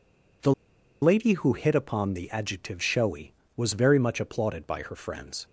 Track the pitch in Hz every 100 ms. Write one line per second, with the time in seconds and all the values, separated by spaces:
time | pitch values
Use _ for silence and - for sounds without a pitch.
0 | _ _ _ _ 139 135 _ _ _ _
1 | 151 214 226 180 147 117 151 147 - 110
2 | 98 90 90 110 104 98 - 87 - 123
3 | 110 73 78 _ _ - 117 101 127 143
4 | 120 - - - 107 82 - 76 - 90
5 | - - 62 - -